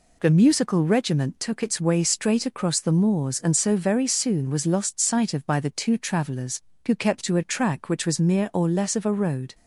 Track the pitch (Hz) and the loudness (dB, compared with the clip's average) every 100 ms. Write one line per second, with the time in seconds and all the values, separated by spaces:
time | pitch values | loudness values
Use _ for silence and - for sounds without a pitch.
0 | _ _ 160 160 262 302 247 180 156 233 | _ _ 4 6 6 4 0 0 2 0
1 | - 151 135 - - 226 220 - 165 170 | 2 0 -2 -4 -8 -6 -4 -2 0 0
2 | 165 - 214 226 262 - 180 160 - 165 | 0 -2 0 0 -2 -4 -2 -2 0 2
3 | 208 185 135 131 170 156 208 208 180 226 | 2 0 -2 -2 0 0 2 0 0 0
4 | 262 - 262 175 135 151 165 185 - - | 0 -2 0 0 0 -2 0 0 -2 -4
5 | - 233 226 147 - 147 143 - - 226 | -2 0 0 -2 -2 -2 -2 -4 -2 -2
6 | - 175 147 127 127 - - - - 226 | 0 -4 -2 -6 -6 -10 -12 -10 -4 0
7 | 214 - - 175 170 - 240 139 - 170 | 0 -2 0 0 -2 -2 -2 -2 -4 -2
8 | 170 156 170 185 208 180 170 180 196 226 | -2 2 2 2 0 0 0 0 -2 -2
9 | 208 208 190 131 131 - | -2 0 -2 -2 -8 -14